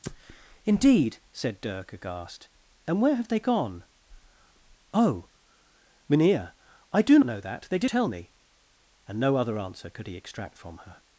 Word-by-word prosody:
"Indeed," 215 Hz, -, +4 dB
said 110 Hz, -9 st, -6 dB
Dirk 95 Hz, -3 st, -9 dB
aghast, 90 Hz, -2 st, -12 dB, 0.4 s
"and 175 Hz, +8 st, 0 dB
where 290 Hz, +3 st, +4 dB
have 240 Hz, -4 st, -3 dB
they 225 Hz, -1 st, -1 dB
gone?" 205 Hz, -, -2 dB, 1.1 s
"Oh! -, -, +2 dB, 0.8 s
Mynheer, 160 Hz, +7 st, +3 dB, 0.4 s
I 210 Hz, -, +3 dB
do 290 Hz, +4 st, +8 dB
know 100 Hz, -, -6 dB
that, 95 Hz, -, -11 dB
they 185 Hz, -, 0 dB
did 255 Hz, +5 st, 0 dB
tell 245 Hz, -2 st, +1 dB
me," 90 Hz, -, -8 dB, 0.7 s
and 100 Hz, +3 st, -9 dB
no 135 Hz, +2 st, +2 dB
other 120 Hz, -4 st, -2 dB
answer 95 Hz, -3 st, -10 dB
could -, -, -15 dB
he -, -, -12 dB
extract -, -, -13 dB
from -, -, -17 dB
her. -, -, -23 dB
145 Hz, 150 wpm, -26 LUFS, -, 1.1 s, do